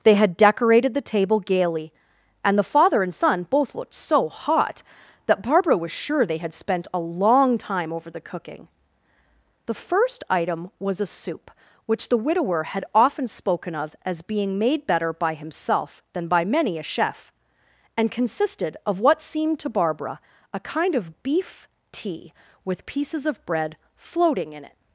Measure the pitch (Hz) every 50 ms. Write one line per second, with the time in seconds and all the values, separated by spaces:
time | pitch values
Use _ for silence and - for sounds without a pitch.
0 | _ 220 208 202 214 196 165 - 214 208 208 - 247 226 226 233 240 269 220 277
1 | 233 - - 208 196 185 220 214 180 - 190 180 180 175 165 160 156 156 _ _
2 | _ _ _ _ _ _ _ _ - 202 202 202 196 - - 294 330 381 339 220
3 | 190 185 170 - 339 311 190 180 175 _ - 294 285 - - - - _ - -
4 | - - 311 269 175 156 - - - - 320 285 - - - - - - - -
5 | - - _ _ _ - 214 - 190 233 285 349 349 349 233 180 165 160 - -
6 | - - 294 302 233 165 160 165 175 165 - - - - 185 175 170 - - 180
7 | 165 170 170 175 196 214 240 269 269 254 240 214 - - 202 180 165 156 165 165
8 | 165 165 - 165 _ - - 170 _ - 151 156 165 _ _ _ _ _ _ _
9 | _ _ _ _ _ _ _ _ _ _ _ _ _ - 226 - - - 339 392
10 | 480 508 - - - _ 190 180 170 175 170 165 175 190 _ _ 202 196 190 175
11 | 208 180 - - - 180 160 - _ - _ _ _ _ _ _ _ - 220 220
12 | - - 247 226 214 285 339 381 294 196 175 160 156 - - 196 - - - 214
13 | 240 285 - - 269 233 - - _ 202 175 - - 185 165 156 151 156 - _
14 | _ 185 180 160 165 - 214 208 202 196 190 196 220 247 302 294 _ - 175 165
15 | 165 165 165 _ 175 160 160 147 147 160 - - - - 214 156 147 - - -
16 | _ _ _ 180 170 165 180 175 170 190 247 320 320 214 165 156 151 - - -
17 | 185 147 - - - - _ _ _ _ _ _ _ _ _ _ _ _ _ -
18 | 226 214 - 233 254 226 - - 403 392 - - 190 156 151 - _ - 190 185
19 | 214 269 320 - - - - 311 311 311 320 285 - 254 214 208 170 160 156 147
20 | 143 120 135 - _ _ _ _ _ _ - 196 _ - - 311 339 381 302 240
21 | 180 165 165 _ _ 269 294 359 370 - - - - _ _ _ _ _ - -
22 | - 208 165 - - 160 _ _ _ _ _ _ _ 185 185 - _ - - 277
23 | 285 - - 302 254 311 262 _ _ - 170 160 156 156 160 _ _ _ _ _
24 | - - - 330 349 330 269 196 156 151 151 151 139 - _ _ _ _